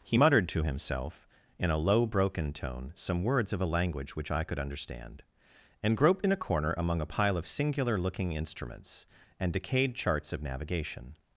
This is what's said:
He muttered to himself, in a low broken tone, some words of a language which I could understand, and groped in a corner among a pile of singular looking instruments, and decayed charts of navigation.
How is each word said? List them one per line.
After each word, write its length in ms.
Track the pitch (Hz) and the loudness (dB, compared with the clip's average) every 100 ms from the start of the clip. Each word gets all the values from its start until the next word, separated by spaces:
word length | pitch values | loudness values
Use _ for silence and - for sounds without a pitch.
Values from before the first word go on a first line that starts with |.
He 140 | - | 2
muttered 340 | 117 151 135 87 | 6 8 6 4
to 140 | - | 0
himself, 640 | 78 67 - 65 69 - _ _ _ - | 0 0 -2 -2 -4 -10 _ _ _ -2
in 120 | 87 | 0
a 60 | 78 | 2
low 280 | 85 110 | 4 4
broken 480 | 117 101 98 - 76 | 4 2 2 2 -4
tone, 380 | 71 65 64 65 | -4 -8 -6 -10
some 280 | - - 87 | -8 -2 0
words 280 | 98 135 101 | 2 0 0
of 100 | 92 | 0
a 40 | |
language 500 | 90 85 90 73 67 | 0 2 0 -2 -6
which 160 | - 73 | -6 -2
I 120 | 78 | -2
could 160 | 80 69 | -2 -4
understand, 640 | 69 69 - 60 57 58 - _ _ - - _ | -4 -6 -8 -10 -10 -16 -20 _ _ -20 -20 _
and 160 | 107 110 | 0 4
groped 300 | 151 190 | 4 4
in 60 | 190 | 2
a 60 | 190 | 0
corner 380 | - 82 76 - | 0 0 0 0
among 240 | 85 85 | 0 0
a 60 | 73 | -2
pile 300 | - 104 90 | 0 0 0
of 100 | - | -2
singular 500 | - 147 143 120 104 | 0 0 0 0 0
looking 360 | 90 - 90 | 0 -2 -2
instruments, 760 | 78 80 - 60 52 - - - - - _ | -2 -4 -6 -10 -10 -10 -12 -12 -20 -20 _
and 140 | 92 | -2
decayed 420 | 90 - 131 135 | -2 0 0 0
charts 380 | 120 - 76 - | 0 0 0 -2
of 80 | 78 | -4
navigation. 760 | 71 65 76 87 78 - 60 76 _ | -4 -4 -2 -2 -2 -8 -14 -18 _